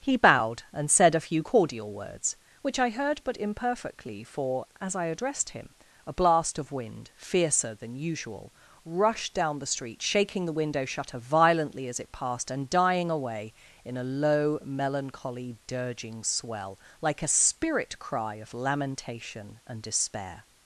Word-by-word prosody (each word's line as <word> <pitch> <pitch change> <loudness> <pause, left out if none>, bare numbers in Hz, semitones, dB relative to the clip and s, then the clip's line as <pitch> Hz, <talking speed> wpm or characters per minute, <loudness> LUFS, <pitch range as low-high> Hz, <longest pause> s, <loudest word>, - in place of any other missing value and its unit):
He 265 -2 +2
bowed 115 - +6
and 150 0 -4
said 170 0 +9
a 165 - +3
few 160 0 -2
cordial 120 -9 +2
words, 100 0 -4 0.2
which 275 -2 -2
I 250 -1 +4
heard 280 +5 -2
but 255 -2 -3
imperfectly 210 - -5
for, 130 +2 -4
as 190 -1 -4
I 175 -3 -2
addressed 250 - -2
him, - - -14 0.3
a - - -9
blast 165 -3 +4
of 145 -3 -7
wind 125 -6 -9
fiercer 160 - +2
than 115 +3 -13
usual, 155 +2 -7 0.3
rushed 205 +7 +1
down 155 -6 0
the 140 - -9
street, 125 -4 -4
shaking 200 -2 +2
the 165 - -3
window 150 -3 -1
shutter 135 0 -6
violently 155 +1 +3
as 125 0 -4
it - - -12
passed, 125 -1 -5
and 135 0 -5
dying 180 -1 +3
away 115 -8 -5 0.3
in 125 +1 -9
a 125 - -5
low, 150 +3 +1
melancholy, 135 -3 -5
dirging 120 -3 -7
swell, 100 -2 -3 0.2
like 155 -1 -1
a - - -2
spirit 325 - +4
cry 110 -1 -5
of 110 +1 -16
lamentation 120 -5 -5
and 120 -3 -12
despair. 110 0 -2
140 Hz, 155 wpm, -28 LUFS, 120-170 Hz, 0.3 s, said